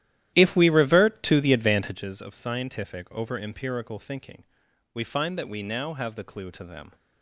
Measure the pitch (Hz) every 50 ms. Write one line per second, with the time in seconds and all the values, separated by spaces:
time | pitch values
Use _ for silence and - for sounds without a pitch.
0 | _ _ _ _ _ _ _ 170 185 185 - 185 170 170 156 156 143 135 160 180
1 | 208 220 - _ - - 156 147 139 139 131 117 110 110 104 101 98 - 98 -
2 | - 98 95 95 92 92 - - - 120 120 123 127 131 - - 98 - - 90
3 | 90 _ - 113 113 110 127 107 104 107 104 - 139 131 127 120 117 - 110 101
4 | - - 139 131 - - - - - _ _ _ _ _ _ _ _ _ _ 117
5 | - - - 139 151 170 185 175 139 95 104 104 101 101 110 120 139 160 156 135
6 | 127 113 110 110 98 - - 104 95 92 85 - 90 87 87 76 71 - _ _
7 | _ _ _ _